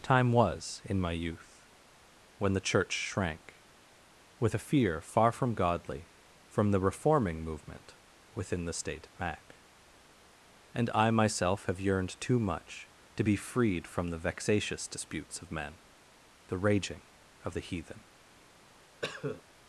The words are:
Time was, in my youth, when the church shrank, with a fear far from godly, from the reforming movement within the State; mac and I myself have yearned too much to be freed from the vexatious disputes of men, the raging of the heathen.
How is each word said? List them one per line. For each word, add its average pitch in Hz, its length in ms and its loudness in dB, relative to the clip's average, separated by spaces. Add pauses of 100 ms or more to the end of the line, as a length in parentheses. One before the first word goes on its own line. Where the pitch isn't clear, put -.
Time 123 300 4
was, 95 540 2
in 95 140 0
my 87 120 0
youth, 85 560 -6 (720)
when 98 160 2
the 95 60 2
church - 320 2
shrank, - 720 -4 (760)
with 110 160 2
a 104 40 -2
fear 92 420 2
far 113 300 4
from 120 220 -2
godly, 87 560 -2 (380)
from 104 240 2
the 98 80 4
reforming 95 640 2
movement 80 520 -12 (380)
within 87 320 -4
the 85 80 -4
State; - 340 -8 (120)
mac - 380 -6 (1160)
and 120 200 0
I 110 180 4
myself 107 540 2
have 92 140 -2
yearned 95 400 0
too 123 200 0
much - 500 -4 (260)
to 113 80 -2
be 104 140 4
freed 101 520 0
from 87 200 -4
the 85 100 -4
vexatious - 680 -2
disputes - 540 -10
of - 100 -14
men, 76 280 -8 (680)
the 95 100 -4
raging 95 500 0 (360)
of 87 120 -8
the 85 60 -4
heathen. - 440 -10 (1600)